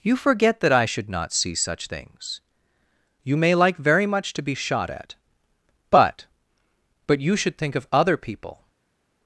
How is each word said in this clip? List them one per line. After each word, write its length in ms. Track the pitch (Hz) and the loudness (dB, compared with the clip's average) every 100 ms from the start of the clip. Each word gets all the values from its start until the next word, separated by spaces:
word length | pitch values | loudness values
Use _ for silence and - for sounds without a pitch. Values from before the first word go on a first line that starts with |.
"You 120 | 202 | 0
forget 460 | 254 285 220 220 220 | 0 0 4 2 2
that 100 | 160 | 2
I 140 | 127 | 2
should 240 | 113 - 104 | 2 -4 -6
not 220 | 90 80 | -6 -4
see 220 | - 92 | -4 -4
such 320 | 82 - 82 | -4 -4 -6
things. 560 | - 78 67 _ - - _ _ _ _ _ _ _ _ | -10 -12 -14 _ -14 -14 _ _ _ _ _ _ _ _
You 140 | 127 147 | -4 0
may 180 | 165 | 2
like 220 | 175 180 180 | 4 2 2
very 300 | 143 165 208 | 2 2 2
much 260 | 196 - | -4 -6
to 80 | - | -8
be 120 | 143 | -8
shot 360 | 135 - 123 87 | -8 -4 -4 -4
at; 240 | - - - _ _ _ _ _ _ _ | -10 -16 -20 _ _ _ _ _ _ _
but 360 | 180 101 - - _ _ _ _ _ _ _ - | 6 6 0 -20 _ _ _ _ _ _ _ -4
but 140 | 143 | -2
you 160 | 143 208 | 0 -2
should 200 | 185 - | -4 -6
think 160 | 151 | -6
of 120 | 135 - | -6 0
other 260 | 139 175 160 | 0 2 -2
people." 480 | - 101 - - _ _ _ _ _ _ | -6 -12 -14 -18 _ _ _ _ _ _